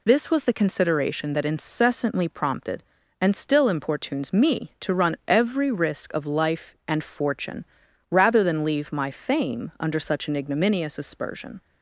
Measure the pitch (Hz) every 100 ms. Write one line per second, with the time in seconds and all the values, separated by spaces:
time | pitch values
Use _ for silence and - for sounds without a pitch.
0 | - 285 - 320 - - 202 - 170 156
1 | 135 147 147 147 147 156 - - 240 240
2 | 233 180 170 - 147 127 - 92 _ _
3 | _ _ 190 196 - 285 262 165 - 147
4 | - 139 139 190 311 - - _ - 185
5 | 175 160 - 208 240 269 277 202 160 151
6 | - 156 147 147 160 170 - _ - 156
7 | - - 143 139 - - - _ _ _
8 | _ 185 202 226 185 156 151 151 151 147
9 | 139 - - 302 170 117 135 _ 160 156
10 | - 151 - 147 143 143 196 196 151 -
11 | 147 - - - - 190 _ _